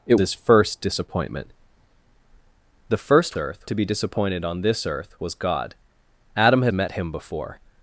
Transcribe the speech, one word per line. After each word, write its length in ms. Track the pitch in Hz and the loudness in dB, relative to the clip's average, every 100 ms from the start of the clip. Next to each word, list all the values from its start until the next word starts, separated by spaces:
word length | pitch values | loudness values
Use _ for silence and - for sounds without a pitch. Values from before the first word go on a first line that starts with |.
It 100 | - 117 | 4 2
His 160 | 92 | 2
first 480 | - - 110 104 - | -2 6 6 6 -2
disappointment. 640 | 98 - 90 95 69 - - - _ _ _ _ _ _ _ - _ _ _ _ _ | -4 -4 -4 -4 -4 -8 -12 -20 _ _ _ _ _ _ _ -20 _ _ _ _ _
The 80 | - | -4
first 380 | - 147 175 87 | 4 2 4 -6
earth 280 | 71 - | -8 -10
to 100 | - | -6
be 100 | 104 | -4
disappointed 600 | 104 107 101 - 98 90 | -2 -2 -2 -2 -2 -2
on 160 | 85 90 | -4 -2
this 260 | 104 110 87 | -2 -2 -4
earth 280 | 71 80 - | -6 -10 -10
was 160 | 87 | -10
God. 400 | - 92 78 57 - _ _ _ _ _ | -4 -2 -2 -6 -14 _ _ _ _ _
Adam 280 | 104 113 127 | 2 4 6
had 100 | 127 | 2
met 220 | 95 95 | 0 -4
Him 180 | - 85 | -4 -6
before. 480 | 76 - 80 67 - _ _ | -8 -10 -10 -10 -14 _ _